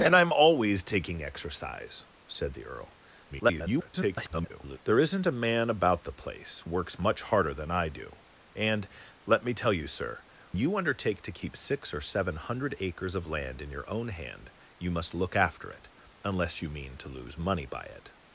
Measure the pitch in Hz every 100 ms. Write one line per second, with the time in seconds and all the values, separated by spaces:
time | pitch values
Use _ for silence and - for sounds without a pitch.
0 | 170 180 170 147 156 156 110 101 - 104
1 | 78 85 71 - 73 - 62 - 50 -
2 | - - - - 73 65 57 60 50 -
3 | - - - - 117 80 85 135 - -
4 | 110 - - 82 85 - 69 67 - 113
5 | 156 190 180 127 117 117 117 110 87 90
6 | - - - 50 - - 80 90 87 -
7 | 95 - - 107 80 71 76 87 82 69
8 | 50 - - - - - 107 107 92 -
9 | - - - 110 120 117 120 92 69 -
10 | 60 57 - - - 90 139 202 170 131
11 | 120 101 - 92 - - - 143 - 76
12 | - 101 90 78 - 123 139 - 95 -
13 | 92 92 78 78 67 65 73 71 - 214
14 | 202 85 64 50 - - - - 90 85
15 | 82 87 92 98 90 - - - - -
16 | - - 101 95 85 - 80 73 67 65
17 | - 65 60 71 87 90 67 - 50 -
18 | - - -